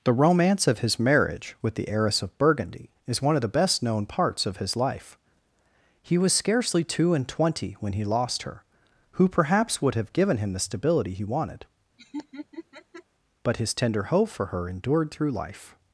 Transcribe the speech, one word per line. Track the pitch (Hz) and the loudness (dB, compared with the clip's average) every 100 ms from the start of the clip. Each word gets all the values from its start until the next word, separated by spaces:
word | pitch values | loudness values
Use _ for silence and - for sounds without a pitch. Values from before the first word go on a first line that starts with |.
The | - | 2
romance | 120 151 180 180 196 - | 4 4 6 4 4 2
of | 113 | 2
his | 113 - | 0 0
marriage | 117 147 87 85 - - | 4 4 2 -4 -14 -6
with | 113 | -6
the | 123 - | -4 -4
heiress | 107 107 - | 0 0 0
of | 98 _ | -4 _
Burgundy | 147 147 85 - - _ | 2 2 -4 -10 -18 _
is | - 117 | -6 -2
one | 139 | 2
of | 156 | 0
the | 117 | 0
best | 143 185 - | 0 2 0
known | 120 110 101 | 0 0 -2
parts | - 170 95 107 | 0 0 0 -6
of | 92 | -4
his | 98 | -4
life. | 113 131 117 - - _ _ _ _ _ _ _ _ | -2 -2 -4 -14 -20 _ _ _ _ _ _ _ _
He | - 175 | -2 2
was | 185 | 4
scarcely | - - 233 233 175 | 2 2 0 2 0
two | - - 170 | 0 0 2
and | 160 127 | 2 0
twenty | - 165 156 98 104 | 0 0 0 -8 -6
when | 104 | -4
he | 95 | -2
lost | 104 113 123 - | 0 0 0 -4
her, | - - _ _ _ _ _ | -8 -14 _ _ _ _ _
who | - 185 | 2 2
perhaps | - 151 196 226 - | 4 4 2 2 0
would | 135 | 0
have | 113 107 | 0 -2
given | - 196 120 | 0 0 0
him | 104 | -2
the | 92 | -4
stability | - 101 147 165 92 | -6 -2 2 2 0
he | 92 | -6
wanted; | 104 139 107 - - _ _ _ - 285 - 269 - 302 - 277 _ 339 _ _ _ _ | -4 -4 -4 -10 -20 _ _ _ -14 -14 -12 -18 -16 -18 -18 -20 _ -20 _ _ _ _
but | - 113 | -4 -2
his | 113 | -4
tender | - 120 107 | -2 -2 -2
hope | 95 180 220 | 0 0 0
for | - 95 | -2 -4
her | 90 87 | -4 -6
endured | 92 123 160 156 | -6 0 0 0
through | - 151 | -4 -4
life. | 104 80 101 - _ _ | -4 -8 -14 -20 _ _